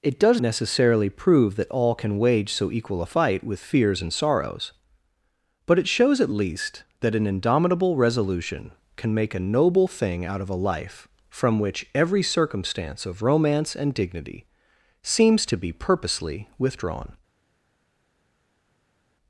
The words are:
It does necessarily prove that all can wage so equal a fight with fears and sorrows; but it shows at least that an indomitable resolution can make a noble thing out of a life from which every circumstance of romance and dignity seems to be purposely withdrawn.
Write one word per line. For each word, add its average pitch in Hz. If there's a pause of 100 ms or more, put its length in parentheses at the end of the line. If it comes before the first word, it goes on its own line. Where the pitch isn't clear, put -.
It 143
does 233
necessarily 117
prove 120
that 104
all 120
can 104
wage 113
so -
equal 101
a 85
fight 127
with 104
fears 101
and 82
sorrows; 131 (960)
but 175
it -
shows 262
at -
least 101 (180)
that 113
an 107
indomitable 156
resolution 107 (240)
can 110
make 110
a 95
noble 160
thing 90
out 98
of 95
a 90
life 92 (180)
from 113
which 101
every 175
circumstance 101
of 95
romance 151
and 143
dignity 87 (560)
seems 220
to -
be 85
purposely -
withdrawn. 117 (2250)